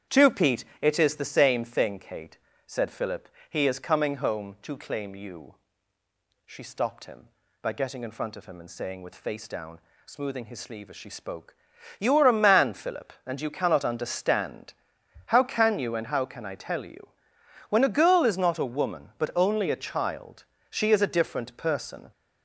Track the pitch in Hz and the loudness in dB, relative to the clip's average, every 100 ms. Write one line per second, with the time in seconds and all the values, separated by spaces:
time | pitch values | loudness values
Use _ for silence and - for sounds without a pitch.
0 | _ 262 285 202 156 120 - - 151 151 | _ 6 6 6 2 2 -6 0 0 4
1 | 151 - 139 160 139 120 117 - 113 98 | 2 2 0 4 4 4 -2 0 0 -2
2 | - 87 80 - _ _ _ - 101 - | -10 -12 -12 -20 _ _ _ -2 -2 -2
3 | 101 87 - _ _ 156 143 127 - 151 | -4 -4 -10 _ _ 0 0 0 0 0
4 | 151 139 127 107 101 104 - 147 - 117 | 0 -2 -2 -2 -6 -12 -12 -12 -6 -6
5 | 101 98 101 87 71 _ _ _ _ _ | -6 -10 -12 -12 -16 _ _ _ _ _
6 | _ _ _ _ _ - 117 - 113 - | _ _ _ _ _ -18 -16 -4 -4 -4
7 | - 62 - _ _ _ 113 104 131 131 | -18 -18 -20 _ _ _ -6 -4 -6 -4
8 | 117 - 113 104 98 90 85 - 95 92 | -10 -6 -8 -8 -14 -14 -14 -8 -8 -6
9 | 90 - 117 107 - 92 82 82 _ _ | -12 -10 -8 -8 -8 -10 -10 -16 _ _
10 | - - 143 135 110 117 - 110 92 - | -20 -8 -8 -8 -10 -14 -12 -12 -12 -16
11 | 104 - - 85 - _ _ _ - - | -16 -12 -8 -10 -12 _ _ _ -20 -4
12 | 214 294 269 220 208 185 131 101 - - | 2 4 4 6 6 6 4 -2 -8 -8
13 | - - - 131 151 151 180 151 131 120 | -14 -16 -8 -6 -6 -2 2 2 2 -4
14 | 120 - - 117 87 57 - _ _ _ | -6 -4 0 0 -2 -10 -20 _ _ _
15 | _ - - 240 247 - 220 190 123 113 | _ -20 2 2 2 2 2 2 -2 -4
16 | 113 147 131 131 104 98 - 165 92 - | -2 -2 -2 -6 -10 -10 -6 -6 -6 -16
17 | - _ _ _ _ - - 220 254 196 | -20 _ _ _ _ -20 0 2 2 4
18 | 339 370 262 180 180 160 131 131 127 78 | 6 6 4 2 0 0 -2 0 -2 -4
19 | 71 _ 151 175 190 214 180 131 - 160 | -14 _ -2 2 2 2 -2 -4 -4 -2
20 | 113 76 - - _ _ _ - 214 208 | -2 -4 -12 -20 _ _ _ -4 2 2
21 | 190 170 160 131 117 - 165 143 - - | 4 0 0 -2 -8 -6 -2 -2 -6 -14
22 | - _ _ _ | -18 _ _ _